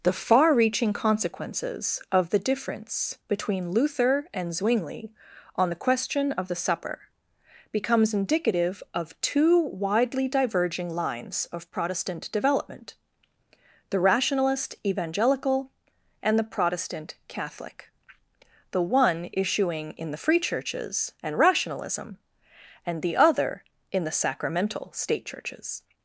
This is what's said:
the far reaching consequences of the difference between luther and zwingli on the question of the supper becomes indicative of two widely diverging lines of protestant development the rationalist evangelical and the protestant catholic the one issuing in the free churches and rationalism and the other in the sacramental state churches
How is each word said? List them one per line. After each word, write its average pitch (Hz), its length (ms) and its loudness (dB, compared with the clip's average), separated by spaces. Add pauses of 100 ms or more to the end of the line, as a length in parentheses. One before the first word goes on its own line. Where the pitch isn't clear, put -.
the 180 100 4
far 285 420 4
reaching 226 380 2
consequences - 1080 -2 (100)
of 185 200 4
the 202 80 2
difference - 880 -4
between 190 420 -2
luther 269 640 2
and 180 180 -4
zwingli 196 640 -2 (420)
on 180 140 2
the 170 80 -2
question 269 580 0
of 185 140 -4
the 175 80 -4
supper - 540 -4 (640)
becomes 220 400 2
indicative 196 680 0 (140)
of - 260 -6
two 330 380 4
widely 247 720 0
diverging 180 600 0
lines 160 600 -4
of - 220 -8
protestant 175 580 -4
development - 640 -2 (960)
the 202 100 0
rationalist 262 840 2
evangelical 247 840 0 (540)
and 220 160 2
the 220 100 -2
protestant 170 680 -2 (120)
catholic - 640 -10 (800)
the 180 120 2
one 175 500 2
issuing 170 640 -2
in 160 160 -6
the 151 100 -10
free 339 200 2
churches - 720 -6 (100)
and 151 160 -4
rationalism - 800 0 (680)
and 165 160 -4
the 170 160 -2
other 269 480 4 (280)
in 185 120 2
the 156 80 -2
sacramental 160 800 -2
state - 320 -2
churches - 600 -10 (200)